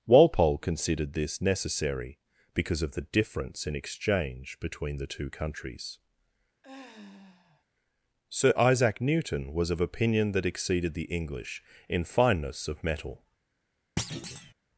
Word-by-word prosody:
Walpole 80 Hz, -, +9 dB
considered 80 Hz, -3 st, -2 dB
this 75 Hz, -1 st, -3 dB
necessary 70 Hz, -9 st, -1 dB, 0.4 s
because 85 Hz, -, -1 dB
of 75 Hz, -4 st, -3 dB
the -, -, -7 dB
difference 110 Hz, +1 st, -1 dB
in 75 Hz, -, -3 dB
exchange 65 Hz, -2 st, -2 dB
between 75 Hz, -1 st, -6 dB
the 70 Hz, 0 st, -6 dB
two 70 Hz, 0 st, -7 dB
countries. 75 Hz, +1 st, -8 dB, 2.3 s
Sir -, -, +5 dB
Isaac 120 Hz, -3 st, +5 dB
Newton 125 Hz, -, 0 dB
was 85 Hz, +1 st, 0 dB
of 90 Hz, 0 st, -1 dB
opinion 110 Hz, +3 st, +2 dB
that 95 Hz, -2 st, +1 dB
exceeded 90 Hz, -2 st, -1 dB
the 80 Hz, -, -4 dB
English 80 Hz, -5 st, -6 dB, 0.3 s
in 85 Hz, -2 st, 0 dB
fineness 95 Hz, -, +2 dB
of -, -, -7 dB
metal. -, -, -5 dB
85 Hz, 115 wpm, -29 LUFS, 75-105 Hz, 2.3 s, Walpole